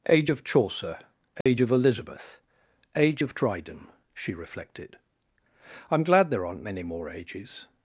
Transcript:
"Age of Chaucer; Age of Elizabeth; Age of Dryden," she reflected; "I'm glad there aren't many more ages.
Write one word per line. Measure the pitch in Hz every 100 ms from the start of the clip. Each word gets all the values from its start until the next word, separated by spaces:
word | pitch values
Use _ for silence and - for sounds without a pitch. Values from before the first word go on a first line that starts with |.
| -
"Age | 160 151
of | 143
Chaucer; | - 143 98 - 87 78 - _ _ -
Age | 131 123
of | 120
Elizabeth; | 127 131 107 - - - - _ _ _ _ _ 156
Age | 156 151
of | 143
Dryden," | - 123 92 80 73 - _ _
she | - -
reflected; | 87 82 - 82 - - - _ _ _ _ _ _ - - -
"I'm | 156
glad | 160 180 175
there | 113 87
aren't | 92
many | 104 95
more | 87 85 78
ages. | 85 87 95 101 - - _